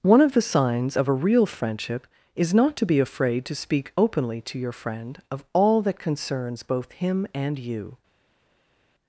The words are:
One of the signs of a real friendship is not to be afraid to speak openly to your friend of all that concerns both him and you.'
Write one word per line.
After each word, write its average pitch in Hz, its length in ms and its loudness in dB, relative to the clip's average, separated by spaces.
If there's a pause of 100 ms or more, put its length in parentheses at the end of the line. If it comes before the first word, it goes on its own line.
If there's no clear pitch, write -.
One 214 180 8
of 294 120 4
the 240 80 4
signs 127 560 0
of 135 140 0
a 139 40 2
real 202 320 4
friendship 117 600 -6 (260)
is 170 200 -2
not 262 240 2
to - 80 -2
be 160 160 2
afraid 127 460 -2
to 151 80 -8
speak - 420 -4
openly 131 460 0
to - 140 -12
your 123 140 -4
friend 117 580 -10
of 139 220 -10
all 214 300 4
that 196 180 -2
concerns 127 640 -6
both 127 300 -4
him 190 420 -2
and 143 240 -4
you.' 117 380 -8 (1120)